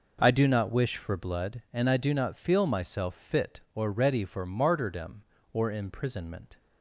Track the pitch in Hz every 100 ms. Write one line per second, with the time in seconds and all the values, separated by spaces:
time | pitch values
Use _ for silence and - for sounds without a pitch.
0 | _ - 120 127 139 123 104 120 123 -
1 | - 95 92 87 95 120 _ 120 127 131
2 | 135 143 123 - - 190 185 101 87 -
3 | 90 - - 147 - - _ - 110 101
4 | 135 127 95 - 92 98 147 165 110 85
5 | 82 107 _ _ _ 113 113 104 98 -
6 | 139 101 85 87 - - _ _